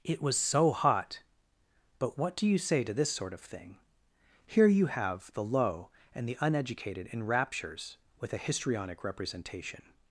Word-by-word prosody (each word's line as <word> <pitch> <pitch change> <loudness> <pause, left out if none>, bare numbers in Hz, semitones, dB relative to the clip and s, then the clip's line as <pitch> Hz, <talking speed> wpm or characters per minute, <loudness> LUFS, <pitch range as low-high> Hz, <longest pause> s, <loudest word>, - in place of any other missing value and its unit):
"It 165 - -3
was 140 -4 +2
so 155 +6 +5
hot. - - +2 0.8
But - - -3
what 180 0 -2
do 210 +4 +1
you 200 -2 +5
say 165 -7 +1
to 110 -2 -6
this 150 +3 +1
sort 95 -9 -5
of 95 - -14
thing? - - -15 0.7
Here 220 -1 +7
you 195 -2 +6
have 95 -1 -4
the 105 - -4
low 105 -7 0 0.2
and 125 -2 -6
the 125 +1 -5
uneducated 120 -11 -2
in 115 -1 -7
raptures 125 +4 -2 0.2
with - - -8
a - - -1
histrionic 95 -8 -3
representation. 95 -3 -8
125 Hz, 165 wpm, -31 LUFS, 100-155 Hz, 0.8 s, Here